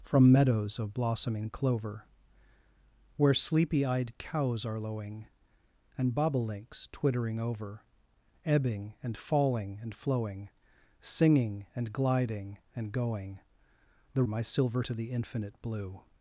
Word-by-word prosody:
From 130 -3 +8
meadows 120 -6 +6
of 105 -3 -5
blossoming 115 -2 -2
clover, 110 -4 -2 1.1
Where 145 -1 +6
sleepy 155 +1 +3
eyed 125 -2 -1
cows 125 -8 -2
are 110 -1 -4
lowing, 110 0 -8 0.7
And 125 -1 +1
bobolinks 120 -7 -2
twittering 120 -5 -1
over, 110 -2 -6 0.6
Ebbing 120 -9 +1
and 115 -4 -5
falling 120 -10 0
and 115 -3 -9
flowing 110 -6 -3 0.5
Singing 120 -11 +3
and 120 -3 -4
gliding 115 -6 0 0.2
and 110 -4 -6
going 105 -5 -4 0.7
The 135 -1 +3
my 110 +1 -2
silver 125 +1 +1
to 125 0 -4
the 115 +2 -6
infinite 115 -2 -5
blue. 100 -5 -7
115 Hz, 120 wpm, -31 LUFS, 105-130 Hz, 1.1 s, From